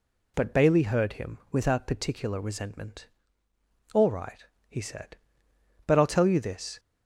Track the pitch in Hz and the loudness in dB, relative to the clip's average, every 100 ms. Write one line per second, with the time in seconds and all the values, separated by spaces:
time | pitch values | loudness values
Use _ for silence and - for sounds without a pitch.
0 | _ _ _ - 113 135 151 165 113 120 | _ _ _ -4 0 4 6 4 2 0
1 | 107 - - 113 _ 135 139 127 - 127 | 0 -4 -12 -12 _ -2 0 -2 -2 -6
2 | - - 113 98 104 104 101 95 107 - | -4 -6 -6 -6 -6 -8 -10 -10 -14 -16
3 | - _ _ _ _ _ _ _ _ 214 | -20 _ _ _ _ _ _ _ _ 2
4 | 214 95 90 - - _ _ 123 104 - | 2 0 -10 -16 -20 _ _ -8 -8 -12
5 | - - _ _ _ _ _ _ - 151 | -16 -20 _ _ _ _ _ _ 2 4
6 | 143 - 185 175 110 90 - - _ _ | 4 4 2 2 -2 -10 -14 -16 _ _